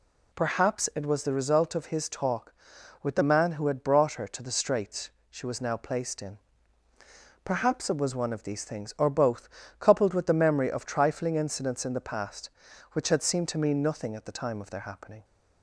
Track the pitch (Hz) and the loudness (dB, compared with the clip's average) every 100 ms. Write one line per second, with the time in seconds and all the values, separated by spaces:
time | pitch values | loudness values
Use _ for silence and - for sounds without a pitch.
0 | _ _ _ - 160 - 190 - - - | _ _ _ -4 -2 2 2 2 -4 -4
1 | 147 147 147 135 135 151 165 165 - 160 | -2 0 0 -2 4 4 4 -4 -4 -6
2 | - - 135 117 - _ - - - - | -4 -4 -2 -2 -6 _ -20 -20 -20 -6
3 | - 135 139 151 175 151 147 135 135 143 | -2 0 4 4 4 0 -2 -2 4 6
4 | 151 - 104 - 123 - - 127 98 - | 6 0 -8 -8 -6 -6 -2 -2 -2 -10
5 | - _ _ - 123 117 123 113 - 127 | -14 _ _ -10 -8 -4 -4 -4 -4 -4
6 | 123 - 98 104 _ _ _ _ _ _ | -4 -10 -12 -14 _ _ _ _ _ _
7 | - - - _ - 180 247 247 - 156 | -20 -20 -20 _ -4 0 0 0 -4 -2
8 | 139 127 120 110 - 104 - 107 101 - | -2 -2 -4 -4 -6 -8 -8 -10 -10 0
9 | 147 143 135 120 - - - _ - 202 | 0 4 4 2 -12 -20 -20 _ 6 6
10 | 196 180 170 160 160 147 131 - - - | 4 2 2 4 4 4 0 -2 -4 2
11 | 147 - 165 156 151 - 135 123 131 123 | 2 2 -2 -2 -2 -4 -4 -4 -4 -6
12 | - 113 101 - - _ - - - 160 | -4 -6 -6 -10 -18 _ -20 -20 -6 -6
13 | - 156 - 175 170 160 151 143 147 151 | 0 0 2 -2 -2 0 2 2 0 -2
14 | 117 107 - - 123 107 98 98 104 101 | -8 -8 -12 -8 -6 -6 -8 -10 -10 -14
15 | - 107 _ _ _ _ | -16 -20 _ _ _ _